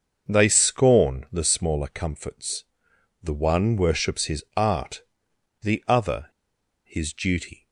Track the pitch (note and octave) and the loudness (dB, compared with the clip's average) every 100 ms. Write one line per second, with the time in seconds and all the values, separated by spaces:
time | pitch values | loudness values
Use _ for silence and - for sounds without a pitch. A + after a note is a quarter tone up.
0 | _ _ - G#2 G#2+ - - - C3 A#2+ | _ _ 0 4 4 4 2 2 4 6
1 | C#2+ C2 - F2 D#2+ - E2 D2+ C#2+ - | 4 -2 -8 -4 -2 -2 -2 -2 -4 -6
2 | D#2+ D2 - _ - - _ _ _ _ | -8 -8 -12 _ -12 -12 _ _ _ _
3 | _ _ E2+ D2 D#2 F2 G#2+ A2 F2 D2+ | _ _ -8 -2 0 2 2 2 2 2
4 | - - - D#2 - - G#2+ E2 - - | -2 -4 -6 -6 -6 -2 0 -2 -6 -16
5 | _ _ _ _ _ _ G#2 A2 - B2 | _ _ _ _ _ _ -4 -4 0 0
6 | F#2+ A1+ - _ _ _ _ _ _ E2+ | 0 -6 -10 _ _ _ _ _ _ -6
7 | D2+ - F#2+ F2 - - _ | -6 -4 -2 -2 -4 -20 _